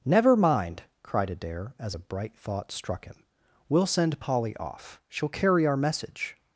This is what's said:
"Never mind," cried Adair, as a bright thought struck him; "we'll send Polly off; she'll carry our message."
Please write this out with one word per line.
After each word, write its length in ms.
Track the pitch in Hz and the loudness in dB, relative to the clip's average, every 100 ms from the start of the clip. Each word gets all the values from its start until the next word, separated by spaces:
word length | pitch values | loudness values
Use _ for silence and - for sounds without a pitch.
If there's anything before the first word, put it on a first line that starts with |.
"Never 300 | 127 190 247 | 4 4 6
mind," 480 | 240 170 127 87 82 - _ | 6 6 4 0 -8 -16 _
cried 260 | - 110 95 | -2 -2 0
Adair, 460 | 87 85 85 107 - | -4 -6 -8 -8 -10
as 180 | 110 | -10
a 60 | 90 | -10
bright 400 | - 98 110 _ | -8 -8 -8 _
thought 320 | - 98 - | -6 -6 -6
struck 360 | - - 87 - | -10 -8 -8 -8
him; 180 | - _ _ _ _ _ | -20 _ _ _ _ _
"we'll 180 | 151 190 | 2 2
send 340 | - 170 147 | 0 0 -2
Polly 360 | - 127 113 - | -2 -2 -2 -8
off; 440 | 78 - - - _ | -10 -12 -18 -20 _
she'll 180 | - 151 | -6 -6
carry 380 | - 190 180 | 0 2 4
our 120 | 151 139 | 2 2
message." 600 | 147 - - - - - _ | 0 -2 -10 -10 -12 -12 _